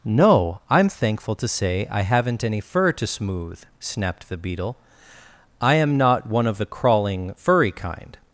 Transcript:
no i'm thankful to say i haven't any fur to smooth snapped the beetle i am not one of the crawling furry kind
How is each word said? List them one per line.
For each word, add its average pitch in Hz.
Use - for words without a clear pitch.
no 107
i'm 190
thankful 110
to -
say 92
i 104
haven't 120
any 107
fur 180
to -
smooth 90
snapped -
the 92
beetle 90
i 131
am 147
not 127
one 117
of 104
the 104
crawling 101
furry 170
kind -